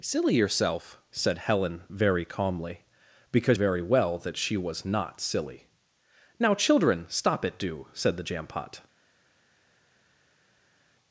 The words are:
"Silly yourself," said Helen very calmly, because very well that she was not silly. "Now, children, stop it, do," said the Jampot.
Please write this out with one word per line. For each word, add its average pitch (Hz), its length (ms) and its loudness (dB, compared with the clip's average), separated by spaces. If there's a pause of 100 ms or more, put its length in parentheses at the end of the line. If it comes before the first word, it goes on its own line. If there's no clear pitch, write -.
"Silly 302 320 2
yourself," 98 640 0 (100)
said 90 260 -2
Helen 90 520 -2
very 98 360 2
calmly, 87 580 -4 (480)
because 123 260 4
very 95 280 2
well 90 380 2
that 85 180 -8
she - 200 -4
was 87 260 -6
not 98 380 -4
silly. 71 460 -6 (720)
"Now, 226 160 2
children, 151 540 4
stop - 360 0
it, 90 120 -4
do," 80 360 -6
said 87 240 0
the 90 60 -8
Jampot. - 580 -8 (2250)